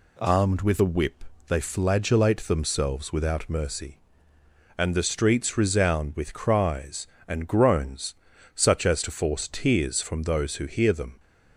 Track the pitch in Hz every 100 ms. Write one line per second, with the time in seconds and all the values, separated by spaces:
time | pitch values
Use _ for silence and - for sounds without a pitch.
0 | _ - 107 92 98 92 98 95 95 85
1 | 71 _ - - - 85 - - 92 101
2 | 107 117 107 110 - 82 78 - 69 67
3 | - 78 80 78 - 82 71 - 67 -
4 | _ _ _ _ _ _ _ - 90 87
5 | 82 - 110 120 - - 101 101 92 80
6 | 76 78 76 - - 107 92 69 71 -
7 | - _ - 82 82 104 127 82 65 67
8 | - - _ _ - - - 90 92 80
9 | - - 82 71 - - 135 110 67 -
10 | - 80 78 78 71 - 71 - 113 78
11 | 64 - _ _ _